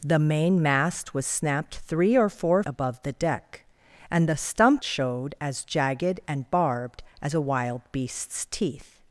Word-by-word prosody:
The 160 +2 +3
main 155 +4 +3
mast 145 +3 +2
was 135 -2 -2
snapped 150 -1 -1
three 180 +10 +4
or 225 -4 +6
four 185 0 +2
above 130 -4 -4
the 140 - -5
deck, 160 +5 -4 0.5
and 170 -1 +3
the 160 - +1
stump 240 - +4
showed 130 0 -3
as 140 -4 -4
jagged 135 +8 0
and 140 -4 -5
barbed 125 -9 0 0.2
as 145 +3 -4
a 165 - +2
wild 125 -4 -2
beast's 130 -2 -4
teeth. - - -4
150 Hz, 160 wpm, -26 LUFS, 135-170 Hz, 0.5 s, or